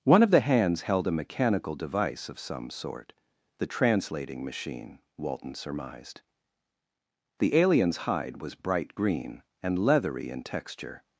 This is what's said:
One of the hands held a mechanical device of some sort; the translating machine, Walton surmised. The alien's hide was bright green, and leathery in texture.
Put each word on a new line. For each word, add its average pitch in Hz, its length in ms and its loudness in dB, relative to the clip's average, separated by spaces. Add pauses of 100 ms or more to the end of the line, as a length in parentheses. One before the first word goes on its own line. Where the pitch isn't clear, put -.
One 185 200 8
of 214 80 6
the 175 80 8
hands 110 460 4
held 95 260 0
a - 20 0
mechanical 85 640 -2
device 80 540 -4
of 78 100 -14
some 62 320 -10
sort; - 420 -12 (460)
the - 80 -2
translating 76 760 0
machine, 62 560 -10 (160)
Walton 67 380 -6
surmised. 69 640 -10 (1200)
The 110 160 4
alien's 147 420 4
hide 73 420 -4
was 73 140 -8
bright - 400 -2
green, 65 500 -2 (200)
and 92 160 0
leathery 92 500 0
in 64 160 -8
texture. - 580 -10 (180)